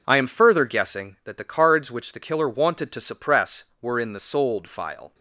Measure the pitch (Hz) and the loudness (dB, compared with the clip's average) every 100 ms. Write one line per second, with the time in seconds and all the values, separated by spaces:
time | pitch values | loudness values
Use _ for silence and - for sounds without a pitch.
0 | - 135 127 - 233 175 127 110 95 98 | 4 2 2 4 6 6 2 0 -2 -6
1 | 98 95 - 104 104 - 160 160 135 120 | -10 _ -16 -14 -8 2 4 4 0 -10
2 | - 113 - 156 147 113 160 165 147 123 | -10 -16 -6 -2 -2 2 0 0 -8 -8
3 | - 113 - 139 92 - - _ 120 120 | -10 -8 2 2 2 -8 -16 _ -4 -2
4 | 113 101 - 147 135 104 85 - 80 64 | -4 -6 -4 0 0 -2 -8 -10 -10 -12
5 | 67 _ | -18 _